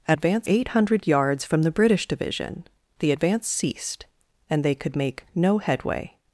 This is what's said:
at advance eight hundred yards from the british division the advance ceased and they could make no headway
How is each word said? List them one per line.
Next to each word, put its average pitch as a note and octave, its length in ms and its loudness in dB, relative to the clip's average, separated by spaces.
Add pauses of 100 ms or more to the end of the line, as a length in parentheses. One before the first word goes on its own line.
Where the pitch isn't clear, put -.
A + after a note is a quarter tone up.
at D#3 100 4
advance E3 380 0
eight A3 200 2
hundred A3 380 2
yards C#3 380 2
from D#3+ 180 2
the E3 80 2
british G#3 380 2
division - 580 -6 (320)
the D3+ 140 0
advance F#3 380 0
ceased - 580 -6 (440)
and D3+ 140 0
they C#3+ 100 2
could C#3 220 -6
make C#3 280 -4 (120)
no F#3 220 2
headway - 580 -4 (180)